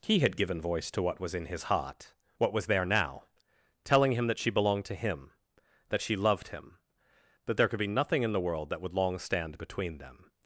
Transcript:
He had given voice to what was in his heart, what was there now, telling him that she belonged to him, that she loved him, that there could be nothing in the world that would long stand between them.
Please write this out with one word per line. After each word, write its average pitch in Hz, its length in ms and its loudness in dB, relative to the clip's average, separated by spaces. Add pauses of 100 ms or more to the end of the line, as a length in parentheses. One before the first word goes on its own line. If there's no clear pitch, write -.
He 214 180 4
had 107 180 2
given 90 220 0
voice 82 320 -2
to 104 100 -2
what 87 180 0
was 90 160 -4
in 85 100 -4
his 80 180 -8
heart, 69 500 -2 (240)
what 104 160 2
was 107 120 0
there 95 200 2
now, 90 380 0 (600)
telling 139 300 6
him 117 140 0
that 113 120 0
she - 100 0
belonged 101 360 2
to 104 100 -8
him, 85 360 -4 (580)
that 104 120 0
she - 140 -2
loved 101 340 2
him, - 300 -14 (680)
that 113 100 -2
there 113 120 4
could 107 120 -4
be 101 80 0
nothing 131 360 0
in 113 100 0
the 101 60 2
world 80 320 -2
that 85 100 -6
would 90 120 -6
long 92 260 2
stand 82 380 -4
between 85 420 -6
them. 65 320 -20 (140)